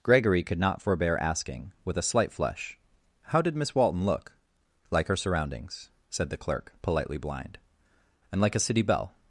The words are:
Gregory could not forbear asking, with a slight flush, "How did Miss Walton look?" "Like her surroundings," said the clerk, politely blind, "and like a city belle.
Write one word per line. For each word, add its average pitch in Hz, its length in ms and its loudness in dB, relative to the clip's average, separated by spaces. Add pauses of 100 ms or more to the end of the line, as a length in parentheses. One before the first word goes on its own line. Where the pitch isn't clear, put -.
Gregory 110 380 6
could 85 180 -2
not 95 220 0
forbear 85 360 2
asking, 76 560 -4 (120)
with 87 120 -2
a 87 40 0
slight 110 300 0
flush, - 480 -4 (440)
"How 160 180 2
did 165 140 -2
Miss 147 200 -4
Walton 92 300 2
look?" - 280 -2 (560)
"Like 82 180 2
her 95 80 0
surroundings," 78 720 -4 (200)
said 80 200 -4
the - 80 -6
clerk, - 440 -6
politely 76 360 -2
blind, 67 420 -8 (720)
"and 95 100 0
like 104 140 2
a 113 40 2
city 113 220 2
belle. 101 320 0 (160)